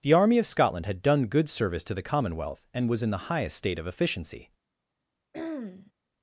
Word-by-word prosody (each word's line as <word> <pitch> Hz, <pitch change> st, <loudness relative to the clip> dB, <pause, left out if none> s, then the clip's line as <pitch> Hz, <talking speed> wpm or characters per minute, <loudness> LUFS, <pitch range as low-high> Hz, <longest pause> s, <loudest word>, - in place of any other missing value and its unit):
The 145 Hz, +2 st, +5 dB
army 210 Hz, +8 st, +7 dB
of 225 Hz, -, +2 dB
Scotland 90 Hz, +1 st, +2 dB
had 95 Hz, -3 st, -6 dB
done 145 Hz, -3 st, +4 dB
good 150 Hz, +6 st, +2 dB
service 95 Hz, -, +1 dB
to 110 Hz, -, -5 dB
the 95 Hz, -, -6 dB
Commonwealth, 90 Hz, -, -4 dB
and 125 Hz, -1 st, -1 dB
was 120 Hz, 0 st, 0 dB
in 115 Hz, -, 0 dB
the 100 Hz, -3 st, -6 dB
highest -, -, -1 dB
state 90 Hz, -, -3 dB
of 85 Hz, -, -9 dB
efficiency. 170 Hz, -, -3 dB
120 Hz, 185 wpm, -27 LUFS, 90-145 Hz, -, army